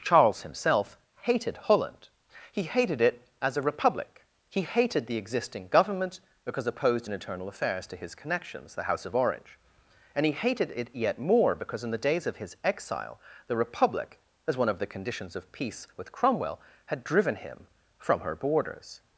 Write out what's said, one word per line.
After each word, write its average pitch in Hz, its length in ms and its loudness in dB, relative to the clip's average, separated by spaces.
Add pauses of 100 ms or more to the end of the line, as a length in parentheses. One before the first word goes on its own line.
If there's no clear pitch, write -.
Charles 131 380 6
himself 104 560 0 (240)
hated - 360 -2
Holland; - 520 0 (420)
he 202 120 -4
hated 185 380 0
it - 260 4 (120)
as 131 160 -2
a 139 120 0
republic; - 580 0 (240)
he 196 140 -2
hated 220 420 0
the 117 100 -6
existing 104 520 -6
government 185 540 2 (220)
because 127 220 -6
opposed 120 420 0
in 104 60 -8
internal 95 380 -8
affairs 98 380 -6
to 92 100 -10
his 87 180 -10
connections, 151 600 -10
the 92 120 -4
House 87 180 -2
of 87 80 -8
Orange; 110 460 -2 (560)
and 143 100 2
he 143 60 4
hated 233 400 -2
it 120 220 -6
yet 110 260 -2
more 180 340 4
because 110 300 -6
in 117 80 -4
the 113 140 -4
days 160 220 2
of 107 100 -4
his 98 260 -10
exile, 60 560 -4 (300)
the 120 80 0
republic, - 640 -2 (260)
as 143 80 0
one 123 140 2
of 92 100 -2
the 98 80 -2
conditions 95 480 -8
of 90 160 -10
peace - 460 -8
with - 160 -12
Cromwell, 147 480 0 (240)
had 135 180 -4
driven 160 320 2
him - 320 -14 (300)
from - 240 2
her 80 160 -4
borders. - 640 -2 (160)